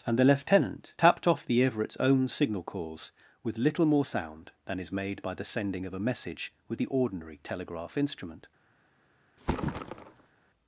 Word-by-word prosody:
And 115 0 +1
the 130 - +6
lieutenant 140 +8 +4
tapped 170 +1 +6
off 170 - +3
the 120 +1 +4
Everett's 110 -5 0
own 130 0 +4
signal 105 - 0
calls 80 -1 -8 0.3
with 110 0 -4
little 150 +6 +3
more 145 -2 +4
sound 80 - -7
than 95 -1 -5
is 90 - -9
made 100 0 -4
by 95 - -5
the 100 - -8
sending 95 -5 -4
of 95 - -10
a 95 - -6
message 120 +2 -3 0.2
with - - -5
the - - -1
ordinary 95 - -2
telegraph 85 +1 -8
instrument. 140 - -4
110 Hz, 155 wpm, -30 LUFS, 95-135 Hz, 0.3 s, the